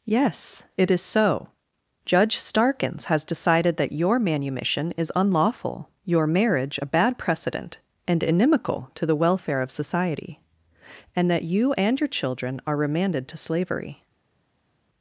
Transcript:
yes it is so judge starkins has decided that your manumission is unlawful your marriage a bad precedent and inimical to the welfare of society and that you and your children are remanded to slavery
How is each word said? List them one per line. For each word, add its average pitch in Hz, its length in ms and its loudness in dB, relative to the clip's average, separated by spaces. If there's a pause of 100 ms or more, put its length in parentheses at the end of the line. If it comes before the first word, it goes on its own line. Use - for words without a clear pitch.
yes 220 580 0 (140)
it 185 120 2
is 180 140 2
so 196 460 2 (560)
judge 202 320 4
starkins - 640 0
has 156 200 0
decided 170 540 2
that 147 140 0
your 175 260 0
manumission 147 760 -2
is 165 220 -2
unlawful 175 720 0 (160)
your 165 200 2
marriage 160 540 0
a 147 60 -4
bad 196 320 2
precedent - 640 -4 (260)
and 170 160 2
inimical 196 720 2
to 156 140 -4
the 156 80 2
welfare 165 460 0
of 127 100 -4
society 170 680 -4 (760)
and 175 160 2
that 170 120 0
you 208 300 0
and 226 260 0
your 294 80 0
children 127 600 -4
are 151 80 0
remanded 151 540 0
to 156 80 -12
slavery - 680 -4 (960)